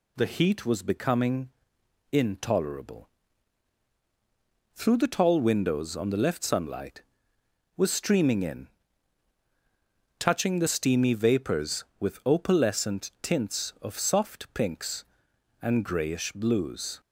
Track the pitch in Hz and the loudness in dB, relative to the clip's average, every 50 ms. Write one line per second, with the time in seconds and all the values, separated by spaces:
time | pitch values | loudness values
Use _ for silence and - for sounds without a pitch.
0 | _ _ _ - 117 101 - - 131 156 107 - - 120 117 104 92 95 92 _ | _ _ _ -2 -2 -2 2 0 2 2 2 0 -2 -2 -2 -2 0 -4 -4 _
1 | - 131 123 120 123 123 127 131 131 127 _ _ _ _ _ _ _ _ _ _ | 0 0 2 2 0 0 -2 -4 -6 -10 _ _ _ _ _ _ _ _ _ _
2 | _ _ - 143 127 107 98 - - - 110 95 78 73 71 69 65 - 58 55 | _ _ 0 0 2 0 -4 -6 -2 0 2 2 2 -2 -6 -10 -12 -14 -16 -16
3 | 55 _ _ _ _ _ _ _ _ _ _ _ _ _ _ _ _ _ _ _ | -18 _ _ _ _ _ _ _ _ _ _ _ _ _ _ _ _ _ _ _
4 | _ _ _ _ _ _ _ _ _ _ _ _ _ _ _ - - 220 240 240 | _ _ _ _ _ _ _ _ _ _ _ _ _ _ _ 0 2 2 4 4
5 | 294 - - - 180 170 175 160 120 113 110 104 95 87 78 73 80 80 85 82 | 2 -2 2 2 4 4 4 4 4 4 4 4 2 0 0 -2 -4 -6 -6 -4
6 | 87 101 98 98 120 165 175 - - - - 95 82 71 65 64 69 - _ - | -2 -2 0 0 0 0 -2 -4 -2 0 0 0 0 -4 -8 -10 -10 -12 _ -20
7 | _ _ _ _ _ _ _ _ _ _ _ _ _ _ _ - 190 185 - - | _ _ _ _ _ _ _ _ _ _ _ _ _ _ _ -2 0 0 0 -4
8 | - - 208 190 165 135 117 98 92 80 67 62 65 - _ _ _ _ _ _ | 0 2 4 4 4 4 2 2 -2 -4 -6 -10 -14 -20 _ _ _ _ _ _
9 | _ _ _ _ _ _ _ _ _ _ _ _ _ _ _ _ _ _ _ _ | _ _ _ _ _ _ _ _ _ _ _ _ _ _ _ _ _ _ _ _
10 | _ _ _ _ - 175 170 - - 190 185 180 165 156 - - - 135 127 123 | _ _ _ _ 0 0 2 2 0 -2 0 0 0 0 -2 0 2 2 4 4
11 | 127 127 120 104 110 113 131 131 131 - 95 76 76 76 - - - _ _ _ | 4 2 2 4 4 4 4 4 2 -2 -2 -2 -2 -4 -6 -8 -10 _ _ _
12 | 101 95 - - _ 127 151 175 _ - 185 165 127 107 98 - - 107 98 98 | -4 -4 -4 -2 _ 2 2 2 _ 2 2 4 2 2 0 -2 -4 -4 -4 -6
13 | - - _ _ - - 175 147 110 98 - - - - _ _ - 107 - - | -8 -12 _ _ -4 -2 -2 -2 -2 -4 -6 -8 -8 -8 _ _ -12 -10 -8 -4
14 | - - - 202 214 - - _ - _ _ - 120 90 80 _ - - - - | -2 0 2 0 0 -2 -10 _ -20 _ _ -2 -2 -2 -2 _ -10 -10 -10 -12
15 | - _ _ _ _ _ _ _ _ _ _ _ - 117 120 120 104 - 92 85 | -14 _ _ _ _ _ _ _ _ _ _ _ -4 -2 0 0 -2 -2 -2 -2
16 | 78 78 82 85 - - - 101 107 117 117 104 82 67 60 60 - - - - | -2 -2 -4 -6 -8 -8 -8 -4 0 0 0 0 0 -4 -6 -10 -10 -12 -12 -14
17 | _ _ | _ _